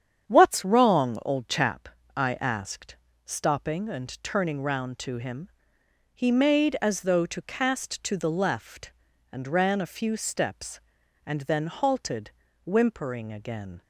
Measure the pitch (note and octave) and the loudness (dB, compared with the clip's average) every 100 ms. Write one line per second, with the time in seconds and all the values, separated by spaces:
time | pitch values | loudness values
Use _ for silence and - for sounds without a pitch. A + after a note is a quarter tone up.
0 | _ _ _ B3 F#4 - F#3 A#3 A#3+ E3+ | _ _ _ 8 8 6 2 6 6 6
1 | B2+ A2+ - C3+ A#2 - B2+ C#2 - _ | 2 -2 -4 -4 -4 0 0 0 -18 _
2 | _ - B2+ - C3 G#2+ G2+ - - - | _ -4 -2 -2 -4 -4 -8 -14 -18 -20
3 | _ _ - - D#3+ C#3+ - D#3+ A3 C#3+ | _ _ -14 -2 0 0 -2 -6 -6 -8
4 | B2+ - - G#3 F3 C#3+ C#3+ C3+ B2+ B2 | -10 -10 -4 0 0 -2 -2 -2 -4 -8
5 | - A#2+ B2+ B2 F#3 _ _ _ _ _ | -8 -6 -6 -8 -12 _ _ _ _ _
6 | _ _ B3 B3 C#4+ D4 D4+ - G#3+ G3 | _ _ 2 4 4 4 2 0 -2 -2
7 | F#3 F3+ E3+ - - - C4 C4 - - | 2 2 2 -6 -10 -2 -2 -2 -6 -8
8 | - F#3+ D#3+ E3 F#3+ A2+ - - - _ | -4 -2 -2 0 0 -2 -8 -20 -20 _
9 | _ _ _ C3+ C3 E3+ F#3+ G3+ E3+ - | _ _ _ -10 -2 2 2 0 -4 -4
10 | A3 A3 - - B2 - - - _ _ | -4 -4 -6 -2 -4 -4 -14 -16 _ _
11 | _ _ - D3 C3+ D3+ D#3+ - C4+ C4 | _ _ -6 -6 0 -2 -2 0 0 0
12 | - A#2+ G#2 _ _ _ - G#3+ A#3+ - | -4 -8 -8 _ _ _ -2 2 2 0
13 | C3+ B2 A2 G#2+ A#2 A2 G2 F2 | -8 -6 -8 -10 -8 -8 -8 -12